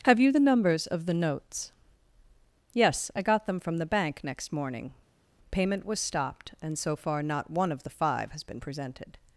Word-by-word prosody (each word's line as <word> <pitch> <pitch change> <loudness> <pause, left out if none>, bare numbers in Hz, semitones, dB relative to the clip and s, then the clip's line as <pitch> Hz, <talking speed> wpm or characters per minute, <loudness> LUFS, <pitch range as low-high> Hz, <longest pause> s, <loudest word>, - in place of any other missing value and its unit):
'Have 250 -3 +8
you 270 +2 +8
the 295 +2 +5
numbers 220 - +5
of 175 -2 -4
the 175 0 0
notes?' 165 -4 -2 1.0
'Yes; 225 - +4
I 200 - -2
got 215 +1 +3
them 190 -3 -2
from 165 -1 -3
the 165 - -2
Bank 165 -5 0
next 135 -3 -6
morning. 140 -7 -6 0.6
Payment 190 +1 0
was 215 0 -3
stopped, - - -3
and 155 -1 -5
so 150 -1 -1
far 150 -1 -2
not 150 -1 -3
one 175 +1 +1
of 140 -1 -7
the - - -9
five 155 -2 -1
has 155 0 -10
been - - -12
presented. 140 -3 -10
165 Hz, 190 wpm, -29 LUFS, 150-200 Hz, 1.0 s, Have